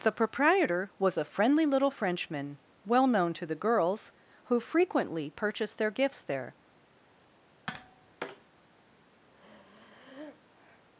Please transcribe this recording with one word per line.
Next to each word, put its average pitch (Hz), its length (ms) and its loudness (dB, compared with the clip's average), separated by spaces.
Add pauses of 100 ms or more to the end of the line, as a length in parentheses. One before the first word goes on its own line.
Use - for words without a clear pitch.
The 214 80 2
proprietor 233 840 2
was 190 200 2
a 151 80 -2
friendly 285 400 2
little 269 260 2
Frenchman, 156 720 -4 (240)
well 240 200 4
known 185 280 2
to 165 140 -8
the 151 100 -6
girls, 202 560 0 (320)
who 240 160 0
frequently 202 720 0
purchased 214 480 -4
their 214 120 0
gifts 262 320 -2
there. 131 320 -6 (4000)